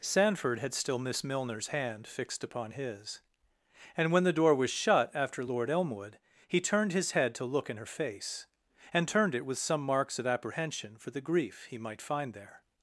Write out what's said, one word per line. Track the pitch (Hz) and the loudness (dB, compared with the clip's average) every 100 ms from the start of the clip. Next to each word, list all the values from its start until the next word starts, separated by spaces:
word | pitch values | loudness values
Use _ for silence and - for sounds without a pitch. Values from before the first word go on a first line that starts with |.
Sandford | - 190 208 196 131 117 | 2 4 4 4 0 0
had | 131 | -4
still | - - 123 | -4 -2 -2
Miss | 127 120 | -2 -4
Milner's | 135 135 127 110 - | -2 -2 -2 -4 -4
hand | 147 127 107 113 | -2 -2 -6 -10
fixed | - 127 - | -8 -6 -6
upon | - 123 110 | -6 -6 -8
his; | 120 131 101 104 - _ _ _ _ _ - - | -6 -8 -8 -12 -14 _ _ _ _ _ -20 -8
and | - 160 | 0 4
when | 175 | 6
the | 180 | 6
door | 156 160 | 6 6
was | 139 127 | 6 4
shut | - - 175 117 | 2 6 6 4
after | 151 135 - | 0 -2 -2
Lord | 123 120 117 | -2 -2 0
Elmwood, | 165 175 104 104 107 _ _ _ | 0 0 -4 -10 -16 _ _ _
he | 180 | 0
turned | 180 208 214 | 2 2 2
his | 180 170 | 0 2
head | 180 127 | 2 2
to | - | 0
look | 123 139 - | -2 -2 -2
in | 110 | -10
her | 107 | -10
face, | - 147 98 - - - _ _ _ - | -4 -4 -4 -10 -10 -14 _ _ _ -2
and | 175 170 | -2 2
turned | 214 208 | 2 2
it | 127 | 0
with | 135 127 | -4 -4
some | - 156 | -2 -2
marks | 139 135 135 - | 2 0 0 -2
of | 123 | 0
apprehension | 123 113 165 160 - 104 110 | 0 -2 -4 -6 -6 -12 -14
for | - | -10
the | 139 | -8
grief | 131 175 113 - - | 0 0 0 -8 -14
he | 120 | -10
might | 110 107 | -10 -10
find | - 147 139 | -6 -4 -4
there. | 101 98 - _ _ | -10 -18 -20 _ _